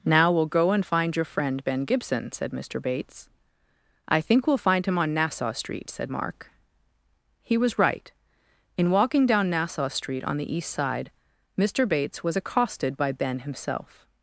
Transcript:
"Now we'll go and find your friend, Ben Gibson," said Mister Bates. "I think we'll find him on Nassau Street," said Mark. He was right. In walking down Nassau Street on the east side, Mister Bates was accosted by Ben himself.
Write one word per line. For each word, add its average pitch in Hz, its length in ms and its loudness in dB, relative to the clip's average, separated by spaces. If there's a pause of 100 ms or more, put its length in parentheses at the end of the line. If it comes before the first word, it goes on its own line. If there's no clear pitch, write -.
"Now 160 280 6
we'll 165 160 2
go 170 240 2
and 202 140 2
find 165 300 0
your 165 100 0
friend, 135 380 -2
Ben 135 220 -2
Gibson," 139 460 -2
said - 200 -6
Mister 131 280 -8
Bates. - 500 -6 (800)
"I 156 120 4
think 226 280 2
we'll 285 200 2
find 185 180 2
him 185 120 2
on 156 160 0
Nassau 156 380 0
Street," - 380 -8
said 135 220 -6
Mark. - 420 -8 (880)
He - 160 0
was 233 220 2
right. - 320 2 (680)
In 175 140 2
walking 254 360 4
down 208 240 2
Nassau 160 380 -2
Street - 340 -6
on 147 140 -2
the 147 140 -6
east 165 200 -4
side, 131 400 -4 (460)
Mister 214 280 2
Bates 151 380 -2
was 165 140 -2
accosted - 580 -2
by 139 160 0
Ben 131 300 -2
himself. - 680 -8 (160)